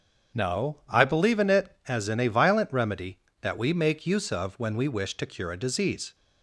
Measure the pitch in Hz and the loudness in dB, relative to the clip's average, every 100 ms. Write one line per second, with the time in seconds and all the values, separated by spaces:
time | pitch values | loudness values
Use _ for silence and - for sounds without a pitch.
0 | _ _ _ 113 92 87 139 151 - 113 | _ _ _ -4 -2 -2 -4 -8 0 4
1 | 135 160 208 214 196 196 196 _ - 120 | 4 4 2 2 2 2 0 _ -6 -4
2 | 101 110 123 107 160 214 196 131 110 95 | -2 0 2 4 4 4 0 0 -2 -4
3 | 90 - _ _ 101 95 123 175 156 156 | -8 -12 _ _ -6 -2 0 2 2 0
4 | 160 202 - 87 95 - 110 107 143 107 | -2 -2 -2 -4 -4 -4 -4 0 -2 -2
5 | 95 - - - 87 90 127 123 190 104 | -4 -6 -8 -6 -6 -4 -4 -2 -2 -4
6 | - _ _ _ | -10 _ _ _